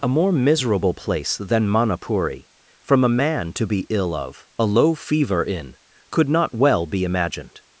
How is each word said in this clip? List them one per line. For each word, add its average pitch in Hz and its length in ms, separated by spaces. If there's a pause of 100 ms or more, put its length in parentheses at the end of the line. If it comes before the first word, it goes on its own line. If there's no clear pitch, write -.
A 131 40
more 160 240
miserable 123 640
place 82 420
than 107 300
Manapuri 101 800 (340)
from 131 220
a 123 60
man 120 440
to 110 140
be 95 240
ill 95 240
of 69 320 (100)
a 117 80
low 123 300
fever 113 480
in 76 340 (320)
could 151 180
not 156 280
well 110 320
be 92 160
imagined. 87 580 (180)